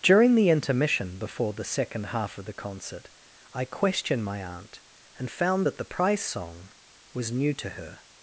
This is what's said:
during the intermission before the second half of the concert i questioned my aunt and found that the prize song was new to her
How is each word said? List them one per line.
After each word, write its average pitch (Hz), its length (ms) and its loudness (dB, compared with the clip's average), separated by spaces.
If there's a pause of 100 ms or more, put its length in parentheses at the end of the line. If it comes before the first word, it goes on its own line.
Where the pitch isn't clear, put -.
during 233 320 8
the 220 160 6
intermission 131 680 2
before 107 340 -2
the 104 100 -8
second 113 440 -4
half 110 320 -4
of 95 60 -12
the 104 80 -10
concert - 580 -10 (420)
i 127 120 -4
questioned 151 580 0
my 101 200 -4
aunt 90 380 -12 (380)
and 127 100 -6
found 185 380 0
that 143 120 0
the 113 80 -6
prize 202 360 0
song 87 480 -8 (440)
was 117 200 -6
new 139 220 0
to - 160 -8
her 87 300 -12 (220)